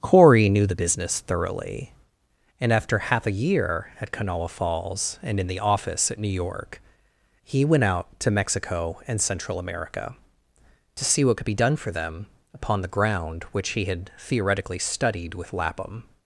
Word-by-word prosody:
Corey 145 - +10
knew 100 +1 +4
the 90 -3 -1
business 85 0 +1
thoroughly, - - -5 0.7
and 120 -2 +2
after 110 +1 +2
half 115 +2 0
a - - +2
year 145 - 0
at - - -8
Kanawha 85 -4 -4
Falls 85 +4 -3
and 105 -2 -3
in 95 - -1
the 90 +1 -5
office 105 0 +2
at - - -8
New 105 -1 -3
York, 90 -2 -6 0.6
he 135 0 +1
went 150 -2 +5
out 90 -3 0
to - - +1
Mexico 85 -4 -1
and 110 -5 -2
Central - - -1
America, - - -8 0.8
to - - -3
see 145 - +5
what 120 -4 +4
could 135 - -9
be 110 -4 -2
done 145 +8 +3
for - - -6
them 80 +4 -6 0.3
upon 105 -2 -2
the 90 - -5
ground 90 -5 -1
which 100 -2 -2
he 105 -4 -1
had 90 0 -6
theoretically 100 -5 -2
studied 85 -1 -1
with - - -11
Lapham. 115 +4 -5
100 Hz, 170 wpm, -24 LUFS, 90-110 Hz, 0.8 s, Corey